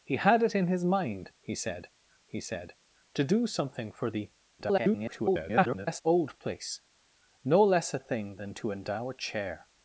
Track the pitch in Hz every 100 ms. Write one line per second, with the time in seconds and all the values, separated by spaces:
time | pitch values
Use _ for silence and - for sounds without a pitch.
0 | - 135 190 226 226 202 175 180 175 190
1 | 151 98 87 _ - 101 - 87 90 _
2 | _ _ _ 104 - 90 87 - _ _
3 | _ - 139 214 233 - 139 - 107 -
4 | 120 107 104 _ _ _ 104 101 113 107
5 | 110 - 104 90 80 110 185 95 98 -
6 | 160 175 151 - 113 90 - - _ _
7 | _ _ _ _ 123 175 208 180 - 139
8 | - 120 104 95 101 101 113 98 95 104
9 | 123 127 - 107 98 82 - _